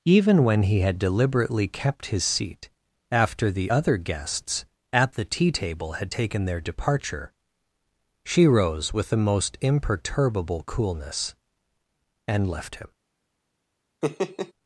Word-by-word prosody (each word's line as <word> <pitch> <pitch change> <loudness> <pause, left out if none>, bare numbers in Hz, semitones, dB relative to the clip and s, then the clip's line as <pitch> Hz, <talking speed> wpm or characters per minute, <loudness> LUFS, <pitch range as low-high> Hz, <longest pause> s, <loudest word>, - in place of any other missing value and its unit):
Even 195 -2 +7
when 110 -3 +4
he 100 0 +2
had 95 -1 +1
deliberately 115 +2 +1
kept 140 +8 -4
his 95 -6 -2
seat - - -1 0.4
after 110 - +2
the 95 0 -3
other 145 -5 +3
guests 85 - -4 0.3
at 130 +1 +4
the 110 - -4
tea 175 0 +1
table 80 - -4
had 95 +1 -6
taken 110 -2 -2
their 90 -2 -3
departure, 140 - -4 0.9
she 175 -1 +6
rose 85 - +3
with 105 -1 -2
the 115 - +1
most 100 -3 +1
imperturbable 130 - -1
coolness, 90 -10 -4 0.9
and 105 -4 0
left 85 -3 -8
him. - - -16
105 Hz, 125 wpm, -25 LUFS, 95-130 Hz, 0.9 s, Even